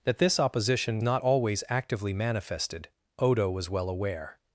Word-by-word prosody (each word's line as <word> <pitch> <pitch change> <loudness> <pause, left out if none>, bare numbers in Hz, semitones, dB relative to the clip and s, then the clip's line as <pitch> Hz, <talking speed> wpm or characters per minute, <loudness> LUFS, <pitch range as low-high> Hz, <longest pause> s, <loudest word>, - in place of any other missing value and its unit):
That 125 -3 0
this 180 +3 +4
opposition 120 -3 +1
not 125 +2 +1
always 125 -6 +2
actively 120 -5 -2
manifested 110 -1 -4 0.3
Odo 120 -6 +3
was 90 -1 -5
well 95 -2 -2
aware. 95 -4 -5
110 Hz, 145 wpm, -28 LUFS, 100-125 Hz, 0.3 s, this